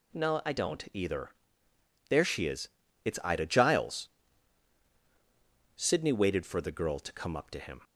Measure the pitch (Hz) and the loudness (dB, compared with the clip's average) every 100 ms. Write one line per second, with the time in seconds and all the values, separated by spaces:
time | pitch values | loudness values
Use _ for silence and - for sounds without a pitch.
0 | _ 165 160 156 151 135 90 78 - 101 | _ -2 0 0 -2 -4 -4 -6 -8 -6
1 | 85 76 65 _ _ _ _ _ _ _ | -4 -4 -6 _ _ _ _ _ _ _
2 | _ 139 175 - 78 67 - _ _ _ | _ 2 4 0 -2 -2 -10 _ _ _
3 | 113 - 87 82 80 127 127 120 57 - | -6 -4 -2 0 2 4 6 4 0 -8
4 | - _ _ _ _ _ _ _ _ _ | -12 _ _ _ _ _ _ _ _ _
5 | _ _ _ _ _ _ _ - - 175 | _ _ _ _ _ _ _ -6 0 2
6 | 156 113 98 95 - 90 80 78 82 71 | 2 4 4 4 -2 -4 -4 -2 -2 -2
7 | - - 90 76 - 76 - 65 - | -8 -8 -6 -6 -8 -14 -12 -16 -18